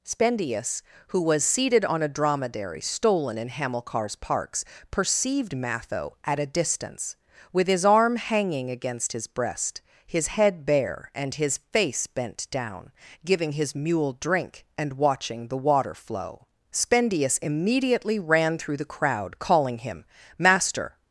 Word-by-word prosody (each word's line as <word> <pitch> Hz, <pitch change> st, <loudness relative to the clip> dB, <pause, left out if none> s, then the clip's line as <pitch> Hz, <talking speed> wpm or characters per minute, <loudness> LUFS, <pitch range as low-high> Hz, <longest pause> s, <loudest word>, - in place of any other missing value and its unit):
Spendius, 230 Hz, -3 st, 0 dB, 0.3 s
who 185 Hz, -, 0 dB
was 155 Hz, -3 st, +3 dB
seated 245 Hz, -, +5 dB
on 165 Hz, -5 st, 0 dB
a 150 Hz, -, +1 dB
dromedary 140 Hz, -8 st, -2 dB
stolen 165 Hz, -, +1 dB
in 115 Hz, +2 st, -6 dB
Hamilcar's 120 Hz, -5 st, -4 dB
parks, -, -, -3 dB, 0.3 s
perceived 260 Hz, -, +1 dB
Matho 120 Hz, -3 st, -5 dB
at 145 Hz, -1 st, -1 dB
a 145 Hz, -, -1 dB
distance, 170 Hz, +3 st, -2 dB, 0.3 s
with 185 Hz, 0 st, +2 dB
his 190 Hz, 0 st, +3 dB
arm 225 Hz, +3 st, +7 dB
hanging 200 Hz, -, -1 dB
against 125 Hz, -1 st, -4 dB
his 115 Hz, -2 st, -6 dB
breast, -, -, -3 dB, 0.3 s
his 165 Hz, -3 st, 0 dB
head 200 Hz, -8 st, +2 dB
bare, 145 Hz, -1 st, 0 dB
and 140 Hz, -1 st, -5 dB
his 145 Hz, -2 st, 0 dB
face 150 Hz, -, +1 dB
bent -, -, -6 dB
down, -, -, -7 dB, 0.3 s
giving 170 Hz, -5 st, +1 dB
his 150 Hz, -2 st, -2 dB
mule 150 Hz, -1 st, 0 dB
drink, 160 Hz, +7 st, -2 dB
and 150 Hz, -2 st, -3 dB
watching 130 Hz, -4 st, -1 dB
the 130 Hz, -, -4 dB
water 140 Hz, -1 st, +2 dB
flow. -, -, -10 dB, 0.2 s
Spendius 195 Hz, -, +3 dB
immediately 215 Hz, -, +1 dB
ran 160 Hz, -2 st, +3 dB
through 150 Hz, -2 st, -4 dB
the 150 Hz, -, -5 dB
crowd 120 Hz, -, -2 dB
calling 140 Hz, -10 st, +3 dB
him, -, -, -10 dB, 0.3 s
"Master 185 Hz, +1 st, +4 dB
150 Hz, 140 wpm, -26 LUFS, 135-190 Hz, 0.3 s, arm